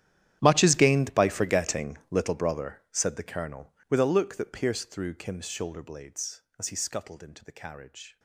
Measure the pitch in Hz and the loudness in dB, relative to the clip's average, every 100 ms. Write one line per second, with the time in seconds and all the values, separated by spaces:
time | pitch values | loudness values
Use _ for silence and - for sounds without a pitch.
0 | _ _ _ _ 143 151 180 143 139 139 | _ _ _ _ 6 8 4 8 6 6
1 | 131 - 98 - 95 92 85 80 73 76 | 2 4 2 2 2 2 2 -4 -6 -10
2 | _ 92 - 80 85 73 69 - _ - | _ -2 0 -2 -2 -2 -8 -12 _ -4
3 | 92 - - 87 80 67 - _ _ 131 | -4 -4 -10 -8 -8 -10 -18 _ _ 2
4 | 131 190 196 - - - 127 110 - - | 4 2 0 -6 -8 -4 -2 -2 -8 -8
5 | 90 85 - 90 - - 87 82 76 73 | -6 -6 -10 -10 -10 -8 -8 -8 -14 -14
6 | 69 - - - _ - 104 95 - 107 | -14 -10 -10 -12 _ -12 -10 -6 -6 -8
7 | - 80 80 76 - - 82 73 65 - | -10 -18 -18 -20 -20 -16 -16 -16 -18 -18
8 | - _ | -20 _